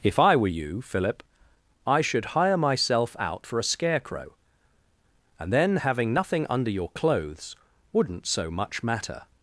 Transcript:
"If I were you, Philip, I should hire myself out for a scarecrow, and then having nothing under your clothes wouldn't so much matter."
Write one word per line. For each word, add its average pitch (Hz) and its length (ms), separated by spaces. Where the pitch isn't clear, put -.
"If - 140
I 175 180
were 113 120
you, 82 340
Philip, - 420
I 143 160
should 127 240
hire 185 320
myself 127 640
out 90 260
for 120 140
a 113 40
scarecrow, 143 720
and 87 120
then 180 260
having 123 380
nothing 165 360
under 123 220
your 92 200
clothes 85 640
wouldn't 135 340
so 82 240
much 90 320
matter." 117 400